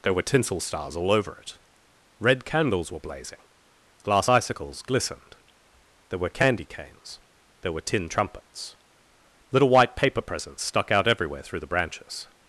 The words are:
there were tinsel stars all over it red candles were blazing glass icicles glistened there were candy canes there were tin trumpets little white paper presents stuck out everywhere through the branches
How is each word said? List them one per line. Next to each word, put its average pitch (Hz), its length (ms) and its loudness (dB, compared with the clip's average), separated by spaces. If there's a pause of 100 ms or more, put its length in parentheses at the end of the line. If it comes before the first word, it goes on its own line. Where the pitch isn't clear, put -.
there 98 120 2
were 90 80 0
tinsel 113 360 0
stars 73 360 -8
all 90 160 0
over 107 280 0
it - 200 -20 (600)
red 127 240 2
candles 113 480 0
were 80 80 -12
blazing 71 380 -14 (680)
glass 101 280 2
icicles 80 520 0
glistened - 540 -4 (720)
there 92 120 -6
were 87 100 -2
candy 123 340 2
canes - 560 -18 (420)
there 90 100 -2
were 80 100 -6
tin 95 260 -4
trumpets - 720 -6 (760)
little 135 160 6
white 123 300 6
paper 135 240 2
presents 78 420 -10
stuck - 260 -2
out 101 160 4
everywhere 80 360 0
through - 180 -8
the - 60 -10
branches - 640 -4 (180)